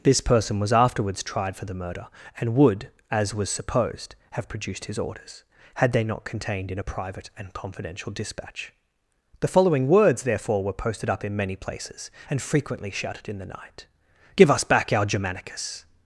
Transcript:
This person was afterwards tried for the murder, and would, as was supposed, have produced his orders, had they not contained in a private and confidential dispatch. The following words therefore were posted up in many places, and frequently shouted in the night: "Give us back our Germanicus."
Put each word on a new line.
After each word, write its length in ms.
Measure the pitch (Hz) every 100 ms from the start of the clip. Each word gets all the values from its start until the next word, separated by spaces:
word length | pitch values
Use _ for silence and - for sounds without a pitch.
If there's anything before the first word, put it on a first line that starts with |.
This 180 | - 131
person 380 | - 120 - 101
was 140 | 104
afterwards 480 | 117 123 - 101 92
tried 340 | - - 95
for 100 | 95
the 100 | 95
murder, 320 | 92 90 90 - - - -
and 160 | 120
would, 340 | 117 139 101 - _ _
as 240 | 110 104
was 140 | 104 98
supposed, 680 | - - 127 98 - - - _
have 180 | - -
produced 360 | 107 - 92
his 120 | - 110
orders, 460 | 92 - - - _ _ -
had 160 | - 131
they 120 | 120
not 220 | 110 -
contained 460 | - 110 - 98 95
in 80 | 95
a 40 |
private 500 | - - 95 92 - -
and 160 | 95
confidential 600 | - 101 95 98 95 -
dispatch. 600 | 101 107 - - - - _ _ _ _ _ _ _
The 80 | 151
following 400 | 185 185 143 131
words 340 | 190 202 120
therefore 400 | 127 104 - 101
were 100 | 98
posted 360 | - 117 107 110
up 160 | 95
in 120 | 104 104
many 200 | 98 95
places, 540 | - - - - - - -
and 140 | 139
frequently 480 | - 151 - 123 104
shouted 360 | - 95 98 -
in 120 | 101
the 80 | 92
night: 400 | - - - - _ _ _ _ -
"Give 140 | 160
us 140 | 123
back 280 | - 120 -
our 140 | 110 104
Germanicus." 800 | 107 98 95 - - - - _ _